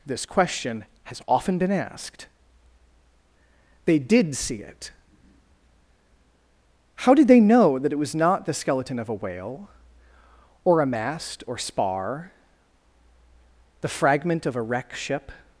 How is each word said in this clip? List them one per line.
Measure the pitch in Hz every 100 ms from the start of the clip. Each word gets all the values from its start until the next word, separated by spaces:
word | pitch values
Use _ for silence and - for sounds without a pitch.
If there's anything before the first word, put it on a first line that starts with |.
This | 143 120
question | - - 175 - 127 110 - _
has | - - -
often | 127 - 180
been | 185
asked. | 196 113 - - - - _ _ _ _ _ _ _ _ _ _ _ _ _ _ _
They | - 156
did | 131 226 170
see | 131 -
it. | 110 80 - - _ _ _ _ _ _ _ _ _ _ _ _ _ _ _ _ _ _ _ _
How | - -
did | 269 247
they | 247
know | 208 247 180 131
that | 147
it | 147
was | 143
not | 160 165 190
the | -
skeleton | 143 - 135 131 123
of | 117
a |
whale, | 104 98 90 98 139 202 _ _ _ _ _ _ _ _ _
or | 180 165
a |
mast | 139 117 113 165 - - -
or | 117
spar, | - - 101 95 95 139 180 _ _ _ _ _ _ _ _ _ _ _ _ _ _ _
the | -
fragment | - 151 143 170 170
of | 156
a | 123
wreck | 113 120 -
ship? | - - 139 - - _ _